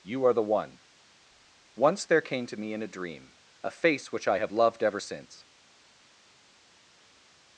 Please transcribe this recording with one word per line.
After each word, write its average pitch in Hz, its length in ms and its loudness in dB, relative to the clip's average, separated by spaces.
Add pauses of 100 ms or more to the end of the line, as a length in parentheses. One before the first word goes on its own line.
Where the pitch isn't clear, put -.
"You 127 220 -2
are 123 80 6
the 113 100 2
one. 95 380 0 (920)
Once 156 300 2
there 160 160 4
came 123 260 -6
to 117 100 -12
me 107 160 -8
in 110 80 -6
a 110 60 -6
dream 87 480 -12 (280)
a 101 60 -4
face 147 420 0
which - 160 -4
I 101 120 2
have 95 160 -2
loved 113 320 4
ever 101 180 0
since. - 460 -12 (2000)